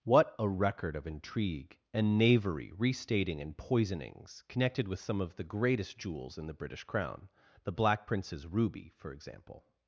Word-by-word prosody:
What - - +7
a 105 -2 +2
record 95 -4 0
of 75 0 -7
intrigue 80 - -5 0.2
and 105 -1 +4
knavery, 110 -8 +5
restating 110 - +1
and 75 +1 -9
poisonings, 105 - -2
connected 130 -1 +1
with 95 -1 -4
some 100 +1 -3
of 90 -1 -5
the - - -6
greatest 105 +4 0
jewels 65 +5 -8
in 80 - -8
the 80 - -9
British - - -9
Crown - - -4 0.4
the - - -2
Black 105 -1 +3
Prince's 90 -8 -4
ruby, 110 +5 -1
for - - -11
example!" 70 +2 -16
100 Hz, 165 wpm, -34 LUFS, 80-115 Hz, 0.4 s, What